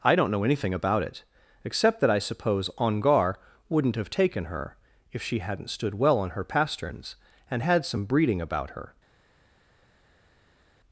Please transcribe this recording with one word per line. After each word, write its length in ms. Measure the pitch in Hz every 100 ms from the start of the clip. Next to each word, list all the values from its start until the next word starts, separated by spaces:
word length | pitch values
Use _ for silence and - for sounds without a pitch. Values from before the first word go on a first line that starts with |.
"I 120 | 123
don't 160 | 175 110
know 120 | 101
anything 300 | 110 143 98
about 300 | 90 95 104
it, 200 | 80 - - _ _ _
except 380 | 120 - 226 226
that 80 | 127
I 80 | 104
suppose 540 | - - 113 98 95 -
Ongar 580 | 113 107 131 139 90 98 - _ _
wouldn't 260 | 156 131
have 140 | 110 101
taken 360 | - 185 107
her 300 | 80 82 80 - _ _ _
if 100 | 120
she 180 | - 117
hadn't 300 | 92 101 -
stood 240 | - 107
well 240 | 101 143 123
on 140 | 92
her 120 | 98
pasterns, 760 | 92 147 156 - 78 - - - _ _ _
and 100 | 123
had 260 | 151 175
some 200 | - 107
breeding 360 | 101 139 151 92
about 300 | 80 78 65
her. 240 | - - _ _ _ _ _ _ _ _ _ _ _ _ _ _ _ _ _ _ _ _